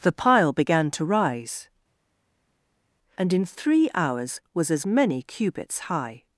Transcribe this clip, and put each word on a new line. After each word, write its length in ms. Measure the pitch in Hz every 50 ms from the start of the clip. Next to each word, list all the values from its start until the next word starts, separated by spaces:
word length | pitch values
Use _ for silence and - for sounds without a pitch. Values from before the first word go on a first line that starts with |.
| -
The 80 | 185
pile 400 | - - - 254 254 233 175 147
began 380 | 135 - 143 - 170 160 156 147 143
to 80 | - 160
rise; 640 | 156 202 220 202 147 120 120 117 117 - - - _ _ _ _ _ _ _ _ _ _ _ _ _ _ _ _ _ _ _ _ _ _ _ _ _ _ _ _ _ _
and 160 | - 185 180 180
in 120 | 180 190
three 440 | 170 - - - 294 311 320 320 285 -
hours 460 | 180 165 139 123 123 123 127 - - _ _ _
was 160 | 175 160 147
as 160 | 160 147 -
many 380 | 196 214 269 277 240 135 127
cubits 640 | - - - - 226 190 - - - _ - - - -
high. 360 | 180 156 127 113 113 120 _ _ _